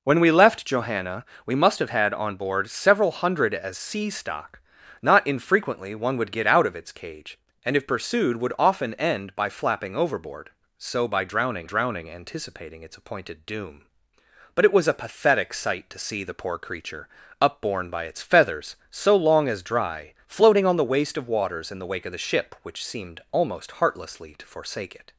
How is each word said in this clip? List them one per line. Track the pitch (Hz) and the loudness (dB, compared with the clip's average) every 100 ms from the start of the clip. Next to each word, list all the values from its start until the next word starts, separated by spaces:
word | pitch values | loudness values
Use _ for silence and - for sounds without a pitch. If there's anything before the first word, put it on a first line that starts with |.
When | - 160 | 4 6
we | 170 | 6
left | 160 208 - | 8 6 6
Johanna, | - 127 110 104 92 98 - - | -4 -4 -2 -4 -4 -8 -12 -16
we | - | -4
must | 131 185 - | 4 4 2
have | 131 | -2
had | 117 104 | 0 0
on | 101 107 | 0 -6
board | 95 98 95 98 | -4 -2 -2 -2
several | - 185 202 190 | -2 2 4 2
hundred | - 175 170 113 | 0 -2 0 0
as | 98 95 - | 0 -6 -8
sea | - 208 208 | -8 -6 -6
stock. | - - 78 - - _ _ - - | -6 -8 -8 -10 -20 _ _ -20 -4
Not | 127 190 - | 4 4 4
infrequently | 131 - 202 202 - 95 | -4 2 0 0 -8 -10
one | 107 120 131 | -4 -2 -2
would | 107 | -2
get | 110 107 | 0 4
out | 160 | 6
of | 117 | 4
its | 85 - | -2 -14
cage, | - 87 78 - - _ _ | -14 -14 -14 -18 -20 _ _
and | 123 | -2
if | 139 | -2
pursued | - 123 - 240 165 117 | 0 -4 -2 0 0 0
would | 127 - | -4 4
often | 165 190 123 | 2 2 -6
end | - 165 117 98 | -2 -2 -2 -6
by | - 104 | -4 -4
flapping | - 135 104 95 | -2 -2 -2 -4
overboard, | 104 170 107 78 71 73 _ _ _ | -4 -2 -4 -8 -14 -16 _ _ _
so | - 123 120 | -6 -2 0
by | 98 | 0
drowning | 92 104 127 98 | 0 -2 -2 -4
drowning | 82 104 123 98 80 | -4 -2 -2 -4 -10
anticipating | 87 85 160 - - 82 80 | -14 -10 -10 -10 -12 -16 -14
its | 80 - | -18 -20
appointed | - 104 90 82 | -12 -12 -10 -14
doom; | 78 107 92 71 _ _ _ _ _ _ - | -10 -8 -8 -14 _ _ _ _ _ _ -4
but | - | 4
it | 196 | 6
was | 196 156 | 6 4
a | |
pathetic | - 117 - 147 123 90 | -2 -8 0 4 4 0
sight | - - 92 - | -4 -4 -4 -6
to | - | -10
see | - 107 | -6 -6
the | 95 | -6
poor | - 92 85 | -6 -6 -6
creature, | - 87 - 78 - - - - | -8 -10 -10 -14 -18 -20 -20 0
upborne | 139 - 107 98 90 | 0 2 -2 -2 -4
by | 85 82 | -6 -8
its | - | -10
feathers | - 175 117 78 - - _ | 4 4 4 -2 -12 -18 _
so | - 196 202 | 0 4 6
long | 156 156 143 | 6 4 4
as | 101 | -4
dry, | 90 117 90 78 76 _ _ | -2 -2 -2 -6 -14 _ _
floating | - 220 202 | 6 6 8
on | 190 175 | 4 2
the | 123 | 2
waste | 143 147 160 | 0 0 -4
of | 120 | -2
waters | 110 95 85 80 | 0 0 -4 -10
in | 95 | -10
the | 90 | -6
wake | 95 92 | -6 -6
of | |
the | 87 | -8
ship | - 165 - - | -2 -2 -2 -14
which | - - | -14 -12
seemed | - 120 90 82 _ | -10 -10 -12 -16 _
almost | 160 156 92 - | -2 -2 -4 -12
heartlessly | - 165 - - - 80 73 | -2 -2 0 -14 -14 -16 -16
to | - | -16
forsake | - - 117 98 | -14 -10 -8 -10
it. | - - | -14 -20